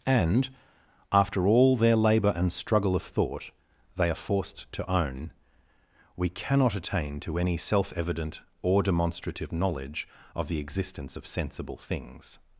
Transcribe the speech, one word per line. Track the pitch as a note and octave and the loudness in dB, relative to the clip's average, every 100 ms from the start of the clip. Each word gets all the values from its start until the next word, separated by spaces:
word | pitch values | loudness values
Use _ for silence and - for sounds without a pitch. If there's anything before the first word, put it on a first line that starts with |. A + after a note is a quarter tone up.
And, | - B2+ E2 G#2+ C#3 - _ _ _ _ _ | 2 4 4 2 0 -8 _ _ _ _ _
after | G2+ G2 G2 | 2 4 2
all | F#2 A#2 C3 | 4 6 6
their | B2 A2+ | 6 4
labour | A2+ A2 A2 G2+ | 6 4 4 2
and | E2+ F2+ | 2 0
struggle | - - G#2+ G2 | 0 0 2 2
of | F#2 | 0
thought, | - - C#2 C#2+ - _ _ _ _ - | -2 -2 -2 -4 -12 _ _ _ _ -2
they | E2+ | 0
are | |
forced | D#2+ - G2 F#2 - - | 0 -2 -2 -2 -10 -12
to | - F2+ | -8 0
own | F#2 D2 C2 D#2 - _ _ _ _ _ _ _ - | 0 0 -4 -10 -12 _ _ _ _ _ _ _ -4
we | F2+ | -4
cannot | - - C#3 B2+ | -4 0 2 2
attain | F#2 - F#2 D2 D2 | 0 -2 -2 -2 -6
to | E2 E2 | -4 0
any | F2+ E2+ | 0 0
self | - G#2 F#2+ | 0 0 0
evident | - E2+ E2 D#2+ - _ _ | -4 -4 -2 -6 -8 _ _
or | F2+ G2 | 2 2
demonstrative | F#2+ E2+ E2+ - - - D#2 | 4 2 0 -2 -6 -6 -6
knowledge | E2+ F#2+ D2 C#2 D2+ - - - | -2 -2 -2 -6 -10 -12 -18 -12
of | - D2+ | -6 -4
the | D#2 | -4
existence | C#2+ F#2+ F#2 - C#2 - | -2 -4 -4 -6 -10 -10
of | - | -6
sensible | - D2 - - C2 | -4 -4 -6 -8 -10
things. | - D#2+ B1 B1+ - - _ | -6 -6 -6 -14 -14 -14 _